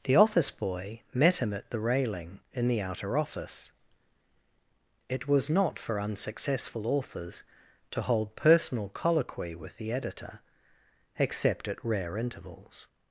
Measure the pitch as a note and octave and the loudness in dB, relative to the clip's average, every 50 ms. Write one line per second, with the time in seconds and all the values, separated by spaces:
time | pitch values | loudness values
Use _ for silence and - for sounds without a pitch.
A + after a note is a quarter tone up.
0 | _ - C3 D#3 G#3+ A3 - F3 - - - - G#2+ F#2+ F#2 F#2 F#2+ G2+ A#2 - | _ 6 8 8 8 8 6 0 0 0 -4 -4 -4 -4 -4 -4 -6 -8 -12 -14
1 | _ _ - B2 C#3+ F3 F3+ - B2+ G#2+ G2+ G2 - _ - A2 G#2+ A#2 B2 C3+ | _ _ 0 4 4 4 4 4 0 -2 -2 -6 -6 _ -6 -4 -2 0 0 0
2 | C3+ A#2 G2+ F2 E2 E2 F#2+ - _ _ - B2+ A#2+ B2 A#2+ A2 G2 F#2 F2+ - | 0 -2 -4 -6 -6 -10 -14 -16 _ _ -4 0 0 2 2 0 -2 -4 -6 -6
3 | - G2 A2+ D3 D3+ - - F#2 E2 - - - - - _ _ _ _ _ _ | -4 -2 -2 -2 -2 -2 -6 -10 -8 -8 -10 -12 -12 -14 _ _ _ _ _ _
4 | _ _ _ _ _ _ _ _ _ _ _ _ _ _ _ _ _ _ _ _ | _ _ _ _ _ _ _ _ _ _ _ _ _ _ _ _ _ _ _ _
5 | _ - C3 C3 - C#3 C#3+ C#3 B2+ - D#3 F#3+ G3 C#3 A2 - - - A2 G2+ | _ -6 -6 -6 0 2 2 2 4 4 2 2 2 2 -2 -6 -6 -4 -2 -2
6 | G2+ G#2+ G#2 G2 - - A2 - - - C#3 B2+ - - - A#2 G#2 A#2 C#3 C#3+ | -2 -2 -2 -4 -4 -6 -4 -4 -2 -2 0 -2 -2 -4 -4 -4 -2 0 0 0
7 | B2 - - F#2 F2 F2 - - - _ _ - _ _ _ _ _ _ - B2 | -2 -4 -8 -8 -8 -8 -10 -12 -14 _ _ -20 _ _ _ _ _ _ -6 -4
8 | G2+ - A#2+ A2 A2 G#2+ _ - - D#3 E3 E3 - - C3 A2+ G#2 G2+ _ - | 0 2 2 2 0 -4 _ 2 6 8 8 8 6 -2 -4 -4 -4 -6 _ -2
9 | - E3+ E3+ D#3 B2 - - - F2+ E2+ E2 D#2 D#2 E2+ - - A2 A2 A#2 C3+ | 0 2 2 2 0 -2 -6 -6 -6 -6 -6 -8 -10 -12 -8 -8 -6 -4 -4 -4
10 | - G#2 - - - - - - _ _ _ _ _ _ _ _ _ _ _ _ | -4 -6 -8 -8 -12 -12 -14 -16 _ _ _ _ _ _ _ _ _ _ _ _
11 | _ _ _ - C#3 - - - - B2 F#2+ - - G#2+ - - - A2+ A2 G2 | _ _ _ -2 0 2 2 4 4 4 2 2 -4 -8 -8 -4 -2 -2 -2 0
12 | F2+ E2+ F2 G#2+ A#2+ B2 - - E2+ F2 - - G2+ - - - - _ _ _ | -2 -4 -4 -4 -4 -4 -6 -8 -12 -14 -14 -14 -16 -18 -18 -18 -18 _ _ _
13 | _ _ | _ _